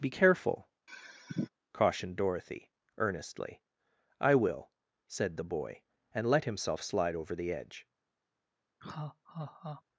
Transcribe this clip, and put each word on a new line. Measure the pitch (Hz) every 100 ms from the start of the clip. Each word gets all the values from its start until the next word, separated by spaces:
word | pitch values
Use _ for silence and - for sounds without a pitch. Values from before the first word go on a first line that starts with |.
"Be | 135
careful," | - 185 180 - - - _ - - - - - - - _ _
cautioned | - 104 - 92 92
Dorothy, | 98 87 - - - _ _ -
earnestly. | 107 85 - - - - _ _ _ _ _ _
"I | 139
will," | 143 98 69 - _ _ _ _
said | - 98 80
the |
boy, | 87 85 58 - _ _ _
and | 117 117
let | 147
himself | 123 104 - 80
slide | - 101 87
over | 85 78
the | 87 87
edge. | 80 57 - - _ _ _ _ _ _ _ _ _ - - 151 - - 165 147 - 165 147 _